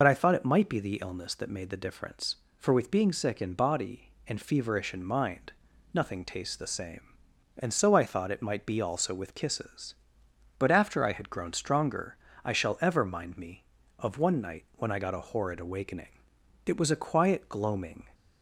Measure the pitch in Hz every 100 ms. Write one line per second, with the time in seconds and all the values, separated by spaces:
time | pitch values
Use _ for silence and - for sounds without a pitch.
0 | 143 135 180 180 127 165 208 117 98 104
1 | 92 90 85 - - 101 92 95 92 -
2 | - - - - _ _ - 127 120 202
3 | 208 156 135 - 95 92 131 151 98 113
4 | - _ - 110 - 147 113 104 - 95
5 | 90 131 117 87 - - - - _ 175
6 | 139 92 90 - 90 - - - 87 82
7 | - - _ _ _ - 120 - 208 196
8 | 123 101 95 - 107 104 - 110 92 87
9 | - 92 95 - 147 - - - - -
10 | _ _ _ _ - _ 131 185 202 -
11 | 113 - 101 - 87 - - 143 151 92
12 | - - - - - 107 110 104 175 170
13 | 98 87 87 87 85 92 _ _ _ -
14 | 113 131 170 160 95 80 _ - 113 101
15 | 92 92 - 113 95 87 87 95 101 90
16 | - - _ _ _ _ - 180 151 151
17 | - 165 185 185 - 104 107 101 85 -
18 | - - _ _